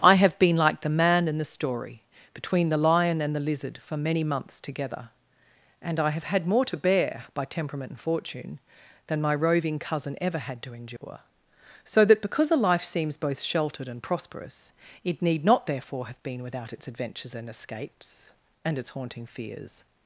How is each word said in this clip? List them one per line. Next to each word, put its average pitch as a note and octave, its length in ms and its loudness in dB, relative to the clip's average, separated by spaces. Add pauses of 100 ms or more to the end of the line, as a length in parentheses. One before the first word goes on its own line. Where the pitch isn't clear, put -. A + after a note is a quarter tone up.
I F#3+ 120 10
have F#3+ 240 4
been E3+ 180 6
like D#3 240 4
the D3+ 80 -2
man E3+ 380 4
in D3+ 100 -2
the D#3 80 -2
story, A#2+ 560 -6 (320)
between F3 360 0
the D#3 80 2
lion E3 440 4
and D3+ 140 -2
the D3+ 60 -2
lizard C#3+ 420 -4
for D#3 140 -6
many D#3+ 260 0
months D3 360 -4
together; C3 500 -8 (720)
and E3 200 -2
I D3+ 100 4
have D#3 140 -2
had F3+ 240 0
more A#3 180 2
to E3+ 120 -6
bear, E3 480 0 (100)
by C#3 100 -2
temperament C#3+ 460 -6
and B2 80 -12
fortune, D3 580 -6 (480)
than D3+ 160 -2
my D3+ 140 2
roving D#3+ 420 2
cousin C#3+ 420 -4
ever E3 200 -2
had A#2+ 240 -8
to B2 100 -12
endure; A#2 460 -12 (680)
so - 200 6
that G#3+ 180 6
because D4+ 260 0
a E4+ 60 6
life F3+ 280 4
seems D#3 320 -2
both C#3+ 280 -4
sheltered D3+ 440 -2
and A#2+ 140 -10
prosperous, - 720 -8 (300)
it F3 180 -4
need E3 240 2
not A3 220 6
therefore C3 400 -6
have - 160 -16
been B2 180 -8
without B2 320 -8
its - 140 -12
adventures A#2+ 480 -8
and A#2 120 -8
escapes - 840 -12 (320)
and D#3 140 -2
its A#2+ 100 -8
haunting A#2+ 380 -10
fears. G#2+ 560 -12 (220)